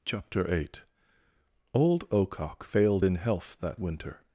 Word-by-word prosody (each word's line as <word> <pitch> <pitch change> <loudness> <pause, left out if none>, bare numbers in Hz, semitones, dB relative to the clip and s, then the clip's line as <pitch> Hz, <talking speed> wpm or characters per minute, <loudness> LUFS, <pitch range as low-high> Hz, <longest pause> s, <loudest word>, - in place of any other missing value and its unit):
Chapter - - -3
eight 80 -4 -3 0.9
Old 170 +3 +4
Ocock 100 -2 -1
failed 105 -2 +4
in 95 -2 +4
health 95 0 -3
that - - -6
winter. 80 -4 -7
95 Hz, 125 wpm, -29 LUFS, 85-105 Hz, 0.9 s, Old